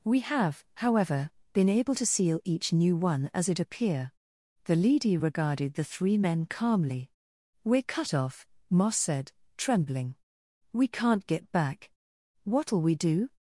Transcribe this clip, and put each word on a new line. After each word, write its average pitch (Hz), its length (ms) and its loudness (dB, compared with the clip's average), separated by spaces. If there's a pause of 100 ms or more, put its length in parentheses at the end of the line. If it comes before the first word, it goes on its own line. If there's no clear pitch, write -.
We 240 180 2
have, 233 420 -2 (120)
however, 180 560 0 (220)
been 190 160 4
able 247 260 2
to 247 100 -4
seal 165 380 2
each 175 300 -2
new 170 220 4
one 160 380 0
as 175 160 -2
it 165 100 -2
appear." 151 540 -4 (520)
The 170 100 2
leady 214 420 2
regarded 151 580 -2
the 156 100 -4
three 196 340 -2
men 165 280 0
calmly. 156 640 -2 (540)
"We're 247 180 2
cut - 320 -6
off," 135 340 -4 (220)
Moss 190 280 2
said, 139 340 -4 (260)
trembling. 135 580 -2 (560)
"We 247 160 2
can't 233 380 0
get - 260 -4
back. 151 400 -2 (520)
What'll 220 380 -2
we 160 140 2
do?" 175 340 0 (180)